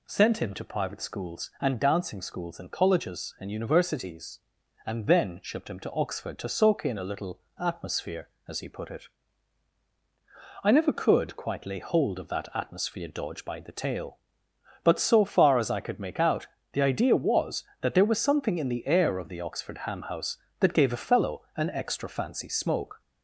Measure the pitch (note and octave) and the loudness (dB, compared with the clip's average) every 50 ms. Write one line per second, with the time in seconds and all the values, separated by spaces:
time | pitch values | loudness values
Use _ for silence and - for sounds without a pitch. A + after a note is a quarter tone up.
0 | _ - - - G3+ A#3+ A3+ - - G2+ G2 - A#2 _ - G#2+ G2 F#2 G2 - | _ -8 4 4 4 4 4 0 -2 -4 -4 -8 -10 _ -2 -2 -2 -2 -4 -8
1 | - - - G#2 F#2 E2+ E2 - - - _ _ - C3+ C3 G#2+ C3 C3+ D#3 F3+ | -12 -8 -6 -6 -6 -6 -8 -10 -12 -14 _ _ -2 -2 0 2 2 2 2 2
2 | - - - F#2+ - - - F#2 E2+ E2+ E2 - F2+ F2+ - - F#3 F#3+ F#3 - | 0 -2 -8 -8 -10 -8 -8 -6 -6 -6 -8 -10 -12 -12 0 2 4 4 4 2
3 | - G#2 F2+ - - - - _ G2 G2 G#2 A2 A2+ A2 D3+ F3 F3 - D#3+ B2 | 0 -4 -8 -8 -10 -12 -10 _ -8 -6 -4 -4 0 2 4 2 4 2 -4 -4
4 | - F#2 E2 E2 - - - _ _ _ _ _ _ _ _ _ - - A2+ A#2 | -4 -8 -10 -10 -14 -16 -16 _ _ _ _ _ _ _ _ _ -8 -6 -4 -2
5 | G#2 A2+ E3+ F3+ C3 F#2 F2 F#2 - - - - _ - G2 F2+ - A2 - D#3 | 2 4 4 4 4 0 -6 -10 -12 -8 -8 -8 _ -8 -10 -8 -8 -6 -2 -2
6 | D3 - - - - F2+ D#2+ - - A#2 - - A3 A3 A3 - - C#3 A2+ G2+ | -2 -2 -4 -8 -8 -10 -8 -6 -8 -8 0 4 4 4 4 2 -2 -4 -2 -2
7 | F#2 F#2+ G2+ - G#2 F#2 F#2 _ _ _ _ - F3 F3 - - - E2+ - - | -4 -4 -6 -6 -6 -8 -8 _ _ _ _ -4 -4 -4 -2 -4 -8 -6 -6 -6
8 | - F#2+ E2 E2 D#2+ _ _ _ _ - E2 - - - - - F2 - E2 D#2 | -6 -6 -8 -8 -8 _ _ _ _ -10 -10 -10 -10 -10 -10 -10 -10 -8 -10 -12
9 | - - _ _ _ _ _ _ _ _ _ _ _ _ _ _ _ _ _ _ | -12 -16 _ _ _ _ _ _ _ _ _ _ _ _ _ _ _ _ _ _
10 | _ _ _ _ _ _ - - - - - - - G3+ A#3 D4+ D#4+ D4 - - | _ _ _ _ _ _ -20 -20 -20 -18 -18 0 4 6 6 6 4 4 -2 2
11 | - A#3 F3+ A2+ E2+ D#2+ - - - A#2 G2+ F2 - G2 G2 F#2 - - - E3+ | 4 6 6 6 4 -2 -8 -8 -4 -4 -4 -4 -4 -6 -6 -6 -4 0 2 2
12 | C#3+ G#2+ F#2 F#2 E2+ - - D#2+ - - - A2+ - _ F#2 F2+ - - - - | 2 2 -2 -4 -6 -4 -4 -4 -4 -4 -6 -6 -6 _ -10 -8 -8 -8 -6 -8
13 | F2 D#2+ - - D2+ D2+ E2+ - - E2+ E2 E2 D#2+ - - - - C#3 B2 F#2 | -8 -6 -6 -6 -6 -6 -8 -8 -8 -8 -8 -8 -10 -12 -10 -6 -4 -4 -2 -4
14 | D#2+ C#2+ - _ _ _ _ _ _ _ _ _ _ - - _ _ E3+ E3 - | -6 -8 -10 _ _ _ _ _ _ _ _ _ _ -20 -20 _ _ 4 4 4
15 | - - A#3+ A3 G3+ - - - D#3+ C#3+ C3+ B2 A2+ G#2+ A2+ G2+ - - G2+ F#2+ | 4 6 6 6 6 6 6 6 6 8 6 4 2 0 -2 -4 -4 -6 -6 -6
16 | G2 F#2 - - E3 E3 A#2+ - - - _ _ _ _ - C3+ C#3 C#3 C3 - | -6 -6 -2 0 0 2 0 0 -4 -12 _ _ _ _ -2 0 2 2 2 4
17 | A#3 C4+ A3 C3+ C3+ F#3+ A#3+ D#3+ D2+ D#2+ - - - _ _ _ - B2+ - F3+ | 4 4 4 4 4 2 2 2 2 0 -6 -10 -10 _ _ _ -4 2 4 4
18 | G3+ G#3+ A3+ - - C#4 D4 D4 C#4 G#3+ F3 E3+ C#3+ B2+ A#2+ B2 - C3+ D#3 F#3 | 4 4 2 0 2 2 2 2 2 0 0 0 0 0 -2 -2 0 2 2 4
19 | E3+ B2 F#2 F#2 F2 E2+ F2+ E2+ E2+ E2 - - - - - - - - G2+ F#2 | 4 2 0 -2 -4 -6 -6 -6 -6 -6 -6 -8 -10 -10 -10 -8 -6 -6 -6 -6
20 | - - F#2 E2 - - - _ _ _ _ _ - F3+ - E3 C#3+ A#2+ A#2+ - | -6 -8 -8 -6 -6 -8 -10 _ _ _ _ _ 0 2 4 4 2 2 0 -6
21 | - - A#3+ A#3+ C#3 D#2+ D2+ - _ _ _ - D#3 E3 - C#3 - - - - | 0 2 2 4 4 0 -4 -6 _ _ _ -4 -4 -2 -2 -6 -6 -6 -8 -8
22 | - - - - F#2 E2 F2 - - F2+ - - - E3 D#3 G2 C#2+ - - _ | -8 -8 -6 -6 -6 -6 -6 -10 -10 -6 -8 -4 -2 0 -2 -2 -2 -6 -12 _
23 | _ _ _ _ | _ _ _ _